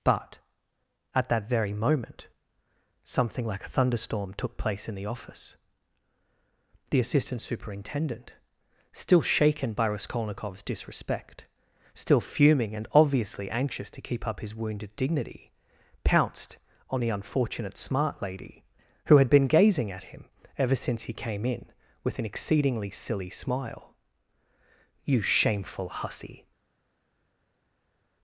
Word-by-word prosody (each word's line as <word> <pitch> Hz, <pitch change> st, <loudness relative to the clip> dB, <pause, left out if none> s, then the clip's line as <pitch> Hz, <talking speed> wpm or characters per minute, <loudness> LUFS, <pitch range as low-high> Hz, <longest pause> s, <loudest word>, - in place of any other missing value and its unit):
But -, -, 0 dB, 0.7 s
at -, -, +1 dB
that 115 Hz, -3 st, 0 dB
very 110 Hz, -4 st, 0 dB
moment 115 Hz, +5 st, -1 dB, 0.8 s
something 125 Hz, 0 st, -1 dB
like 100 Hz, -3 st, -5 dB
a -, -, -11 dB
thunderstorm 115 Hz, -6 st, 0 dB
took -, -, -6 dB
place 105 Hz, -2 st, -3 dB
in 110 Hz, -, -6 dB
the 100 Hz, +1 st, -7 dB
office. 115 Hz, -1 st, -8 dB, 1.3 s
The -, -, +4 dB
assistant 125 Hz, -1 st, +1 dB
superintendent, 115 Hz, +5 st, -5 dB, 0.6 s
still 175 Hz, -2 st, +4 dB
shaken 150 Hz, -7 st, +3 dB
by 115 Hz, +1 st, +1 dB
Raskolnikov's 105 Hz, -2 st, -5 dB
disrespect, -, -, -5 dB, 0.5 s
still -, -, +3 dB
fuming 140 Hz, -8 st, +4 dB
and 110 Hz, 0 st, -6 dB
obviously 130 Hz, -10 st, +4 dB
anxious 130 Hz, +5 st, -3 dB
to -, -, -12 dB
keep 120 Hz, -1 st, -6 dB
up 110 Hz, -, -4 dB
his 110 Hz, 0 st, -7 dB
wounded 110 Hz, -2 st, -6 dB
dignity, 145 Hz, +3 st, -3 dB, 0.5 s
pounced -, -, +1 dB, 0.3 s
on 130 Hz, -1 st, -1 dB
the 115 Hz, -1 st, 0 dB
unfortunate 105 Hz, 0 st, -3 dB
smart 145 Hz, 0 st, 0 dB
lady, 95 Hz, -1 st, -9 dB, 0.4 s
who 150 Hz, -, +11 dB
had 135 Hz, -3 st, +5 dB
been 140 Hz, -2 st, +7 dB
gazing 160 Hz, -, +5 dB
at 95 Hz, 0 st, -10 dB
him -, -, -17 dB, 0.3 s
ever 135 Hz, 0 st, +2 dB
since 120 Hz, -2 st, 0 dB
he 115 Hz, -, -7 dB
came 110 Hz, 0 st, -5 dB
in 125 Hz, -1 st, -4 dB, 0.3 s
with -, -, -3 dB
an -, -, -2 dB
exceedingly 125 Hz, -2 st, +1 dB
silly 95 Hz, -3 st, +2 dB
smile. 125 Hz, +3 st, -4 dB, 1.1 s
"You 130 Hz, -6 st, +2 dB
shameful 100 Hz, 0 st, +3 dB
hussy -, -, -5 dB
115 Hz, 125 wpm, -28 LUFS, 105-135 Hz, 1.3 s, who